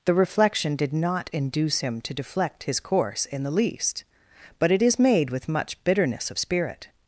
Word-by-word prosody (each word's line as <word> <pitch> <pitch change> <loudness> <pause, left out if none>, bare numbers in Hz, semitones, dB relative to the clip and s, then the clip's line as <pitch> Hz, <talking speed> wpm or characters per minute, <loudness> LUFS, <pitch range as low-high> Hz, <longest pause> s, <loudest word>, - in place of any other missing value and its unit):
The 180 - +4
reflection 190 -3 +3
did 145 0 -2
not 175 +3 -1
induce 155 0 0
him 115 -4 -4
to - - -7
deflect 155 +5 -4
his 140 -4 -1
course 190 -1 0
in 140 -1 -7
the 140 - -4
least, 210 +8 0 0.6
but 165 - +3
it 190 +3 +4
is 240 +1 +4
made 230 - +5
with 130 +4 -6
much 155 -1 -4
bitterness 180 - +1
of - - -4
spirit. 175 -2 -2
165 Hz, 185 wpm, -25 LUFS, 140-185 Hz, 0.6 s, made